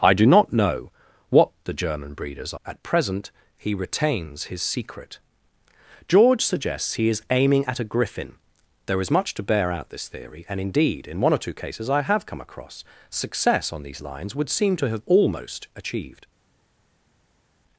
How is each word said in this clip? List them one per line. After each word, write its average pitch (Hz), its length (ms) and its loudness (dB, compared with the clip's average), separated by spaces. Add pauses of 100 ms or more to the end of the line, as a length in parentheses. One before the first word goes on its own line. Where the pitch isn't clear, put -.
I 92 120 8
do 104 100 6
not 175 260 6
know 80 380 0 (400)
what 147 200 6 (160)
the 87 80 -4
German 73 400 -4
breeder's; 71 520 -8
at - 200 -12
present 101 480 -2 (240)
he 104 180 -4
retains 90 680 -4
his 90 180 -8
secret. - 560 -8 (880)
George 233 380 6
suggests - 500 -4
he 113 140 2
is 110 200 -2
aiming 139 360 4
at 127 160 -4
a 117 40 -2
griffin. 104 500 -2 (520)
There 95 140 0
is 92 100 -2
much 180 240 0
to 107 80 -6
bear 101 300 2
out 82 160 -6
this - 180 -12
theory, 67 420 -14
and 98 120 -4
indeed 98 480 0
in 85 120 -6
one 151 120 4
or 143 60 0
two 85 140 -6
cases 113 380 -8
I 143 120 2
have 202 220 -2
come 71 160 -10
across - 440 -16 (260)
success - 640 -2
on 78 100 -8
these 69 180 -12
lines 76 360 -8
would 147 120 -2
seem 190 280 2
to 127 120 0
have 110 160 -4
almost 131 680 2
achieved. 87 500 -10 (1500)